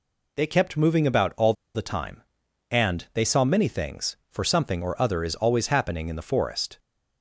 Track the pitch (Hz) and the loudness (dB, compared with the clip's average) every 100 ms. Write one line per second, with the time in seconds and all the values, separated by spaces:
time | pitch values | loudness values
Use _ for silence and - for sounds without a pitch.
0 | _ _ _ - 156 175 185 151 156 165 | _ _ _ -4 2 2 2 2 2 4
1 | 147 117 92 - 110 110 _ 113 - 92 | 2 2 2 2 2 2 _ -8 -4 -6
2 | 57 - _ _ _ _ _ 120 107 85 | -6 -14 _ _ _ _ _ 0 2 -2
3 | - - 113 139 131 196 170 - 76 - | -4 -2 0 2 2 2 0 -2 -6 -6
4 | - - _ - 95 175 - 87 87 85 | -10 -10 _ -4 0 0 0 -2 -2 -2
5 | 123 87 82 82 113 120 - 143 - 85 | 0 0 -2 0 2 2 2 0 0 -6
6 | 80 80 - 131 65 - - - _ _ | -6 -6 -2 -2 -2 -4 -10 -12 _ _
7 | _ _ | _ _